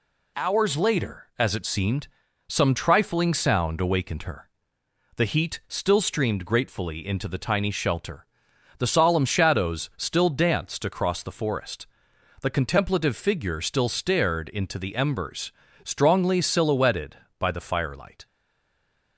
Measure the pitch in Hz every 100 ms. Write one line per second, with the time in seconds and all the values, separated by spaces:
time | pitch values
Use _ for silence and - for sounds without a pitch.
0 | _ _ _ - 170 208 214 143 214 208
1 | 98 - - - 113 104 - - 95 139
2 | - _ _ _ _ - 135 127 - 165
3 | - 170 170 160 143 101 82 80 90 92
4 | - 78 - 76 - _ _ _ _ _
5 | _ - 113 156 165 - _ - - 202
6 | - - 127 101 87 117 - - 87 80
7 | 85 98 98 90 - 104 104 98 101 85
8 | - 71 _ _ _ _ _ _ 123 -
9 | 165 170 131 - 160 131 85 82 - -
10 | - 170 180 131 170 151 104 - 101 -
11 | 92 85 - - 107 95 - - - _
12 | _ _ _ - 135 - 127 185 180 185
13 | 147 113 - 202 95 78 - 139 120 -
14 | - 185 98 82 78 104 95 95 95 113
15 | 147 120 76 - - _ _ _ - -
16 | 143 190 180 185 - - 156 135 131 95
17 | 73 - _ _ 92 85 - 87 78 69
18 | - - - _ _ _ _ _ _ _
19 | _